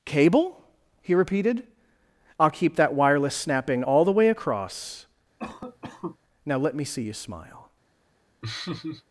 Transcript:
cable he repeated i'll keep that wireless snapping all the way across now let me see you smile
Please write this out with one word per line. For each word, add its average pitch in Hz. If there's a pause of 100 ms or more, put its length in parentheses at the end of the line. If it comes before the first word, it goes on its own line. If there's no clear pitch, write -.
cable 180 (360)
he -
repeated 196 (720)
i'll 156
keep 165
that 151
wireless 143
snapping 131
all 139
the 196
way 220
across - (1400)
now 135
let 143
me 147
see 131
you 107
smile - (1400)